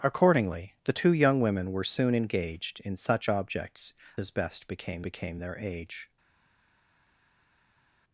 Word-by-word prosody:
Accordingly, 110 - +4
the - - +2
two 175 -1 +5
young 135 -4 +6
women 95 -4 +1
were 95 0 -2
soon 125 +5 +3
engaged 90 -7 -2
in 100 -1 -5
such 115 +5 0
objects 100 -3 -2 0.2
as - - -3
best - - -4
became 90 0 -8
became 90 -2 -8
their 90 0 -8
age. 90 -6 -9
100 Hz, 125 wpm, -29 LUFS, 90-120 Hz, 0.2 s, young